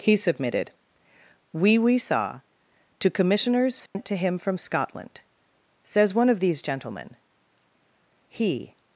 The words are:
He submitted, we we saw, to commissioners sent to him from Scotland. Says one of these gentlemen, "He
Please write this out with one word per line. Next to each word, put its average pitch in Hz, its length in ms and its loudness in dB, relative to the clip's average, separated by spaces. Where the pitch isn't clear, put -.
He 214 140 4
submitted, 131 560 -2
we 202 240 4
we 240 220 2
saw, 120 400 -2
to 185 100 2
commissioners 247 640 2
sent - 300 -6
to 208 100 -4
him 180 240 -2
from 190 180 -4
Scotland. - 640 -6
Says 208 320 2
one 233 120 2
of 233 120 2
these 170 240 0
gentlemen, 110 540 -8
"He 175 460 -4